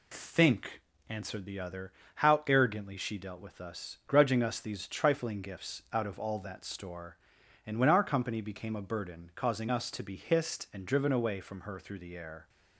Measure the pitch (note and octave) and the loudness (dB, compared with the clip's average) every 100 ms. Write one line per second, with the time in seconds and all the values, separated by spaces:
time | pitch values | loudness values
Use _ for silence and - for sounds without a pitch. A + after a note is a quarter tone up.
0 | _ - - - E3 G#2+ - - _ _ | _ -16 -2 6 6 6 -2 -16 _ _
1 | - A2 - G#2+ F#2+ G2 F2+ F#2 F#2+ _ | -8 -8 -6 -8 -8 -8 -6 -8 -12 _
2 | - - D3+ D3+ D3 C#3 B2+ G#2+ G2+ G2 | -20 2 6 6 6 6 6 2 -8 -8
3 | - G2+ F#2+ F2+ G2 - F2 E2+ - - | -6 -6 -8 -10 -14 -12 -12 -10 -14 -16
4 | - C#3+ C#3 B2+ A#2 - G#2+ G2 - - | 4 6 8 4 2 -2 -6 -8 -8 2
5 | D3+ B2+ A#2 G#2 F#2+ F#2 - - _ A2+ | 2 4 -2 -4 -6 -10 -10 -12 _ -2
6 | G#2 F#2 A2 G#2+ F#2+ F#2+ - - F#2 F2 | -2 -4 -4 -4 -6 -12 -12 -10 -10 -10
7 | E2+ - _ _ _ _ - A2 C3 F#3 | -12 -16 _ _ _ _ -6 4 6 6
8 | - C3+ B2 A2+ G#2 G2 A2+ A2 F#2+ A2 | 4 0 0 -4 -6 -6 -6 -6 -2 -4
9 | F2+ E2+ F2 - B2+ G#2 A2+ B2 - - | -4 -10 -14 -2 -2 0 -2 -2 -2 -8
10 | G2 F#2+ - E3 D#3+ - - G2 F#2 C#3 | -8 -10 2 2 2 -8 -10 -10 0 2
11 | C#3+ C3 A#2 G2 - G2 G2+ F#2+ - G2 | 2 2 0 -2 -6 -10 -8 -10 -10 -10
12 | F2 F2 D#2+ D#2+ - _ _ | -8 -10 -10 -12 -16 _ _